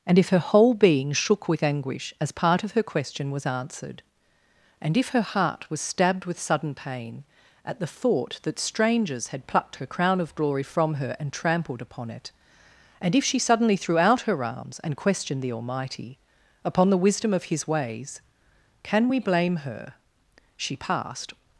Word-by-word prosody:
And 180 +1 +5
if 190 -3 +6
her 185 -2 +5
whole 215 +8 +7
being 150 - +4
shook 205 - +2
with 160 -2 0
anguish 145 -3 -2
as 155 -2 -2
part 175 +4 +2
of 210 - -5
her 225 - +2
question 145 -4 -5
was 140 0 -6
answered; 125 - -6 0.8
and 155 0 0
if 255 0 +2
her 245 - +2
heart 190 -6 -2
was 155 -2 -5
stabbed 185 +5 +1
with 175 -1 -6
sudden 155 -2 -1
pain 130 -1 -10 0.4
at - - -8
the - - -4
thought - - -2
that - - -5
strangers 220 - 0
had 140 -4 -10
plucked - - -1
her 135 - -9
crown 180 +6 +1
of 165 -5 -4
glory 145 -4 -1
from 155 +2 0
her 140 -3 -5
and 145 -3 -6
trampled 165 -6 -2
upon 120 -1 -12
it; 115 - -13 0.7
and 175 - 0
if 270 0 +4
she 265 -2 +2
suddenly 230 -3 +4
threw 170 -2 0
out 235 +8 +6
her 210 - -1
arms 115 - -9
and 155 -4 -3
questioned 150 -8 -1
the 130 - -3
Almighty 125 +1 -8 0.4
upon 185 +2 +3
the 185 -2 +3
wisdom 205 +1 +3
of 180 - -1
His 165 -5 -3
ways, 140 -4 -4 0.6
can 215 +4 +2
we 260 +1 +2
blame 175 -5 +1
her? 135 - -11 0.6
She - - -4
passed - - -5
165 Hz, 180 wpm, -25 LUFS, 140-195 Hz, 0.8 s, whole